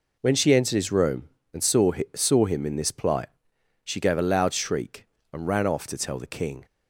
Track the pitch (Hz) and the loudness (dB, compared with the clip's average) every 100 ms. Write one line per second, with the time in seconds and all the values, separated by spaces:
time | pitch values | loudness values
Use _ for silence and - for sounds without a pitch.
0 | _ _ 127 135 151 131 123 113 87 98 | _ _ 0 2 4 4 4 -2 0 2
1 | 82 64 69 _ _ 82 - 123 95 87 | 2 0 -10 _ _ -4 0 4 2 2
2 | - - - 131 101 76 73 73 78 - | -8 -4 2 2 2 0 -2 -4 -6 -2
3 | 90 71 60 _ _ _ _ _ - 98 | -2 -2 -4 _ _ _ _ _ -10 -2
4 | 95 82 90 95 92 - - 82 58 - | 0 2 2 2 2 -2 -4 -4 -6 -14
5 | _ _ _ 76 82 101 101 76 - - | _ _ _ -8 -2 0 0 -2 -6 -10
6 | - 65 62 - 82 65 - _ | -8 -8 -10 -8 -8 -8 -18 _